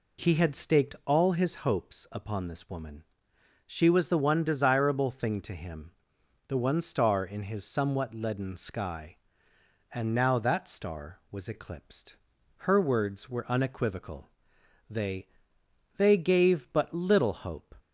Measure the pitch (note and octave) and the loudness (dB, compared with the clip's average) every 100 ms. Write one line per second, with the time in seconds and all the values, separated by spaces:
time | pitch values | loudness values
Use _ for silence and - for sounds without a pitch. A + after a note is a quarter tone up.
0 | _ - E3+ D#3+ E3+ C#3+ - D3+ C3 - | _ -2 2 4 2 0 4 4 4 -6
1 | - D3+ F3+ E3+ F3 - C3+ F#2+ - - | 2 4 4 2 -2 0 -2 -2 -4 -14
2 | - G2+ - G#2 F2+ E2 - F2 D#2 D2 | -10 -10 -6 -4 -4 -10 -10 -10 -10 -14
3 | - _ _ _ _ _ _ - E3+ F3 | -20 _ _ _ _ _ _ 2 4 4
4 | D#3+ E3 C#3 D#3+ D#3+ C#3+ C3+ C3 C#3+ C3+ | 2 0 2 2 0 2 4 4 2 2
5 | C3+ - A#2 G#2 - E2+ F2 D#2+ D2+ _ | -2 -2 -4 -4 -6 -10 -10 -12 -14 _
6 | _ _ _ _ _ C3+ B2 D#3+ - - | _ _ _ _ _ -2 0 0 -2 2
7 | A#2 G2 F#2 G#2 G2+ A2 - - C#3+ C3+ | 2 2 -2 -6 -6 -8 -4 -2 0 -2
8 | B2 A2+ A2 G2+ F#2+ F#2 - - F#2+ E2 | -4 -4 -4 -4 -6 -8 -8 -6 -6 -6
9 | D#2+ - _ _ _ _ _ _ _ B2 | -12 -20 _ _ _ _ _ _ _ -6
10 | A2 A#2 C3 B2+ A#2 F3+ - - F#2 D#2 | -2 2 2 2 2 0 -4 -10 -8 -8
11 | D2 F#2 _ G2+ F#2 G#2+ - D#2 _ - | -10 -16 _ -10 -8 -12 -12 -14 _ -16
12 | - - _ _ _ _ - G3+ D#3+ A#2+ | -16 -20 _ _ _ _ 2 2 4 2
13 | G#2 G2+ - B2 - B2 C3 - A#2 F#2 | 0 -4 -8 -8 -2 0 0 0 -2 -2
14 | - D2 - _ _ _ _ _ _ A2 | -10 -14 -14 _ _ _ _ _ _ -4
15 | G2+ F#2+ - _ _ _ _ _ _ - | -4 -4 -10 _ _ _ _ _ _ 2
16 | G3+ G#3 D#3+ F3+ F3+ F3 - D#3 D3 E3+ | 4 4 4 4 6 4 0 -2 0 -4
17 | F#3 G3+ A#2 F2 F#2 D2+ _ - _ | 2 4 4 0 -8 -10 _ -20 _